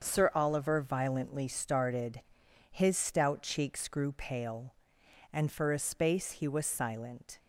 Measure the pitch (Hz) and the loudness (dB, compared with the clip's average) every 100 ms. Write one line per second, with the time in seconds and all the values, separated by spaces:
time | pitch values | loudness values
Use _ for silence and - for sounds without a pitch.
0 | - - 190 156 147 151 143 156 135 131 | -2 4 4 6 2 2 2 0 2 0
1 | 135 131 123 139 131 - - 135 127 123 | 0 0 -2 -4 -4 -4 0 2 2 0
2 | 120 117 _ - _ - _ - 190 180 | -4 -8 _ -20 _ -20 _ 2 4 4
3 | - 170 143 143 - - 143 - - 147 | 0 4 4 2 -4 -2 -2 -4 -6 -2
4 | 143 139 - 127 117 113 127 _ _ _ | -2 -4 -6 -4 -4 -6 -12 _ _ _
5 | _ - - 151 151 - 151 147 - - | _ -20 -8 -2 -2 0 0 0 -2 0
6 | 160 180 - - 147 151 - - 120 110 | 2 2 -2 -4 -2 0 -2 -2 -2 -4
7 | 120 120 - - | -8 -12 -16 -18